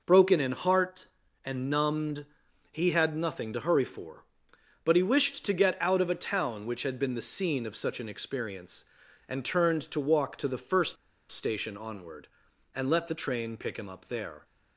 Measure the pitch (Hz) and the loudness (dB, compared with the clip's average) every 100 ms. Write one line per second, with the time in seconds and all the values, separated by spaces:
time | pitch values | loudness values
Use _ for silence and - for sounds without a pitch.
0 | - 185 190 170 131 127 180 185 180 - | 8 8 8 4 2 0 2 2 2 -6
1 | - _ _ _ - 131 131 147 151 151 | -18 _ _ _ -8 -4 0 2 2 0
2 | 151 147 143 _ _ _ _ - 175 160 | -4 -6 -10 _ _ _ _ 0 2 2
3 | 160 151 165 - 110 117 139 156 123 - | 0 0 -4 -4 -4 -2 2 2 2 -6
4 | 82 - _ _ _ _ _ _ - 170 | -12 -14 _ _ _ _ _ _ 2 2
5 | 185 277 - - - 175 190 175 170 190 | 4 4 4 2 -2 2 2 2 0 2
6 | 175 175 - 196 143 110 107 120 139 127 | 0 -2 -2 -2 -2 -4 -6 -4 -4 -2
7 | 131 120 - - 185 139 113 - 135 - | -2 -2 -2 0 0 -2 -4 -4 -4 -4
8 | 113 101 - 131 113 95 90 - - _ | -8 -8 -6 -4 -4 -8 -10 -12 -12 _
9 | - _ - 131 127 180 170 160 - 156 | -20 _ -8 -6 -2 2 2 2 -2 -2
10 | 139 156 135 - 139 127 - 190 160 - | 2 2 2 -4 -4 -4 0 2 2 -4
11 | _ _ - - 117 107 113 101 110 104 | _ _ -8 -4 -2 -2 -4 -8 -10 -10
12 | 87 78 - _ _ _ _ 135 131 165 | -12 -14 -18 _ _ _ _ -4 0 0
13 | 165 160 - 123 113 113 113 101 101 92 | 0 -6 -2 -2 -4 -6 -6 -6 -10 -12
14 | - 120 92 76 _ _ _ | -8 -6 -6 -12 _ _ _